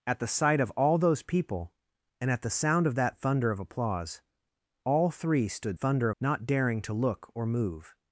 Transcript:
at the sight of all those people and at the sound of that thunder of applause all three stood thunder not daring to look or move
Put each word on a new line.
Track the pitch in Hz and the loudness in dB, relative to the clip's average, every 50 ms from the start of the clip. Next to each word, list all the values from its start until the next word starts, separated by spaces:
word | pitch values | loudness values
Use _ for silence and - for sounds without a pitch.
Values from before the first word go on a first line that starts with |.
| _ | _
at | 123 123 - | -4 -2 -2
the | 117 | -2
sight | 117 - - 156 147 151 143 | -4 -2 0 2 4 4 4
of | 127 104 | 2 0
all | - - 135 151 165 | 0 0 2 2 4
those | 170 175 170 156 - | 4 4 2 2 0
people | - - 170 180 165 - 104 87 85 - _ _ _ _ _ _ _ _ _ _ | -2 -2 -2 -2 0 -2 -6 -6 -6 -8 _ _ _ _ _ _ _ _ _ _
and | 123 131 | -2 -2
at | 127 117 | -2 -2
the | - 117 | -2 -4
sound | - - 156 151 156 175 175 | -2 0 2 2 2 4 2
of | 151 117 | 2 2
that | 131 127 117 - | 2 0 0 -2
thunder | _ - 135 139 139 120 113 | _ -2 0 0 2 2 0
of | 104 98 | 0 -2
applause | 95 - - 131 120 110 98 87 85 87 - - _ _ _ _ _ _ _ _ _ _ _ _ _ | -6 -8 -4 -4 -2 -2 -2 -2 -4 -6 -10 -14 _ _ _ _ _ _ _ _ _ _ _ _ _
all | 127 139 156 175 175 | 0 2 2 2 0
three | - - - 165 156 139 113 | -2 -4 -2 0 0 0 0
stood | 101 - - - 110 92 | -2 -4 -6 -6 -6 -4
thunder | - - 135 139 135 120 113 107 _ | -2 0 0 2 2 2 0 0 _
not | 131 139 147 - 110 | -2 -2 -2 -2 -2
daring | 123 139 135 131 123 113 110 98 | -2 0 0 2 0 0 -2 -4
to | - 107 | -4 -2
look | 110 127 127 101 _ - - _ | 0 0 -2 -2 _ -12 -12 _
or | 117 117 | -4 -2
move | 113 117 123 117 95 82 78 78 - - _ _ _ | -2 0 0 0 -2 -2 -6 -12 -18 -20 _ _ _